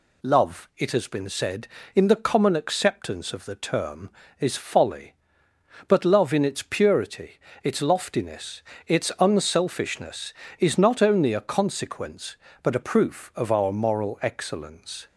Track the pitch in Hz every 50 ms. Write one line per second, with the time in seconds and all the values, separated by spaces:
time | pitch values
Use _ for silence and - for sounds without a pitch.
0 | _ _ _ _ - 131 143 135 107 85 90 - - _ _ - 147 - - 120
1 | - - - 101 98 101 - - 127 92 92 117 117 - - - - - _ 202
2 | 190 196 214 208 - - - 226 208 202 175 156 - - - - - 202 - _
3 | - - 104 87 85 - - 92 - - 101 _ - - - 113 87 76 73 78
4 | 95 - _ - - - _ _ 151 131 - - - - - 185 147 104 82 71
5 | 71 - _ _ _ _ _ _ _ _ _ _ _ _ - - - _ 202 185
6 | - 175 190 208 180 127 151 151 143 143 135 - - _ - - 208 208 190 135
7 | 98 - - - 85 - - _ _ - - - - 143 123 - 143 143 180 175
8 | - - - 120 92 80 76 - - - - - _ - - - _ - 165 165
9 | - - - - 185 196 214 196 - - - 170 185 180 - - 107 - - -
10 | 85 78 - - - - - - - - - _ 190 160 - - 185 220 247 -
11 | 208 214 208 190 151 120 107 104 - - - - 202 180 - - - - - -
12 | 90 76 82 - - - - _ _ - - _ - 156 120 123 _ - - 226
13 | 180 - - - - - _ - 120 107 110 104 98 95 101 104 113 113 107 107
14 | 104 101 113 - - 120 - - - - - 82 76 78 80 87 _ - - -
15 | - _ _